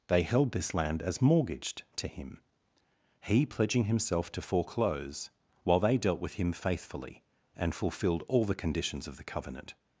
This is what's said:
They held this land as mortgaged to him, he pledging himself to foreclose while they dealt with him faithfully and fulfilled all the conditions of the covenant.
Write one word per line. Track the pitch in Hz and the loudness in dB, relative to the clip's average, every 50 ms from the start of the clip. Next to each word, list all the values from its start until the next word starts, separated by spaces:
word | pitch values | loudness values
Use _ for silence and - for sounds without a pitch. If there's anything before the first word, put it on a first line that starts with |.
| _ | _
They | - 90 90 85 | 4 4 4 4
held | - 117 127 143 123 | 4 4 2 2 2
this | - 92 87 - - | 0 -4 -4 -2 0
land | 85 78 78 80 82 | 0 0 0 0 -2
as | 82 90 87 - | -2 -4 0 4
mortgaged | 127 139 165 165 135 90 73 69 - - - - - _ _ | 6 6 6 6 4 0 -4 -6 -8 -10 -10 -10 -16 _ _
to | - - | -8 -8
him, | 82 - - 71 64 - - _ _ _ _ _ _ _ _ _ _ _ _ _ _ _ _ | -6 -8 -8 -12 -12 -12 -16 _ _ _ _ _ _ _ _ _ _ _ _ _ _ _ _
he | - - 101 120 151 | -2 2 4 4 4
pledging | 147 - - 110 107 - 123 107 | 2 0 0 0 2 2 2 2
himself | 101 113 110 - - 90 85 85 - - | 2 2 0 0 0 0 0 0 -2 -6
to | 92 | -10
foreclose | 85 - 101 90 85 - - 120 117 98 78 71 71 71 73 - - - _ _ _ _ _ _ _ | -4 0 0 0 0 0 -2 0 0 0 0 -2 -6 -8 -10 -12 -14 -14 _ _ _ _ _ _ _
while | 92 87 90 | 4 4 6
they | 98 107 131 | 6 4 2
dealt | 120 101 101 85 80 | 4 2 0 0 0
with | 85 82 - | -4 -6 -4
him | - 90 87 82 | 0 0 0 0
faithfully | - - 95 90 87 - - - 71 65 - - - _ _ _ _ _ _ _ | 0 -2 -2 -2 -2 -4 -10 -10 -10 -10 -10 -14 -18 _ _ _ _ _ _ _
and | - 87 85 85 | -2 -2 -2 -2
fulfilled | - 107 87 - - - 90 85 82 - | -2 -4 -4 -2 0 0 0 0 0 -2
all | - 131 123 113 | 0 2 2 2
the | 98 92 | 2 -2
conditions | - - 85 73 82 - - - 71 - | -2 -2 -2 -2 -2 -2 -4 -6 -6 -8
of | 76 67 | -10 -12
the | 67 - | -12 -14
covenant. | - - - - - 65 67 - - - _ _ _ _ _ | -8 -8 -8 -8 -8 -10 -12 -12 -14 -18 _ _ _ _ _